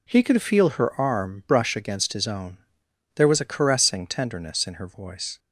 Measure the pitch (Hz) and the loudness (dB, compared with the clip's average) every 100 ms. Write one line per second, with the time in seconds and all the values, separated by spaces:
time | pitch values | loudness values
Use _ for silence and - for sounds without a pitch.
0 | _ 247 240 240 - 202 180 - 120 - | _ 4 6 2 4 4 4 4 -2 0
1 | 135 110 95 98 - 131 113 113 104 98 | 0 0 -2 -10 -4 -2 -2 -6 -6 -4
2 | - 104 104 101 92 92 _ _ _ _ | -4 -4 -6 -6 -10 -14 _ _ _ _
3 | _ - 151 151 143 - 143 131 - 95 | _ 2 4 4 -2 0 2 4 2 0
4 | 90 - 123 90 82 - - 90 92 - | -6 -4 -4 -6 -6 -6 -6 -8 -12 -12
5 | 92 90 - - _ | -14 -10 -12 -12 _